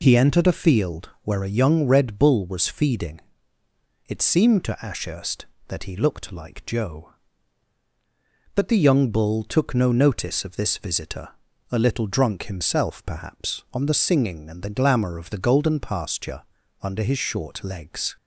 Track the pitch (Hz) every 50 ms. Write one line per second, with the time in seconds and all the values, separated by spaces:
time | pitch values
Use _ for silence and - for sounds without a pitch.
0 | - 135 120 120 131 143 - 175 160 180 170 - - 175 135 110 95 87 82 82
1 | - - _ _ _ 107 104 98 98 98 101 113 127 143 160 160 151 123 131 139
2 | 139 117 101 101 139 151 135 107 92 87 92 87 - - - - 151 143 123 95
3 | 92 78 80 82 _ _ _ _ _ _ _ _ _ _ _ _ _ _ _ _
4 | _ _ - - - - - 180 214 240 226 185 - - 98 - - 107 92 -
5 | - 92 80 87 - - - - - - _ _ - - 95 95 - - 90 90
6 | 120 151 - - - - 101 82 78 - - - - - 117 117 110 87 78 76
7 | 80 - _ _ _ _ _ _ _ _ _ _ _ _ _ _ _ _ _ _
8 | _ _ _ _ _ _ _ _ _ _ - 202 196 - 233 208 156 139 135 139
9 | 139 117 104 117 107 107 107 110 107 - - 160 151 - - 123 127 127 120 120
10 | 139 147 - - - 85 - - - 92 - - 104 - - - - 95 87 -
11 | 80 _ - 78 73 - _ _ _ _ _ _ _ _ 123 117 113 123 - -
12 | 113 101 - 131 135 117 101 87 - - 101 90 - - - 156 117 82 - -
13 | _ - 80 80 82 80 _ _ - - - - _ _ - 123 139 143 147 -
14 | - - 180 151 120 98 90 78 78 78 82 87 90 104 104 127 131 139 131 117
15 | 104 90 85 82 80 - - 95 - 123 127 147 147 160 156 147 - - 104 87
16 | 80 - - - - - 65 67 _ _ _ _ _ _ _ _ - 98 95 101
17 | 107 107 139 131 - - - 101 80 73 - - - 95 95 85 78 - - -
18 | - - - _ _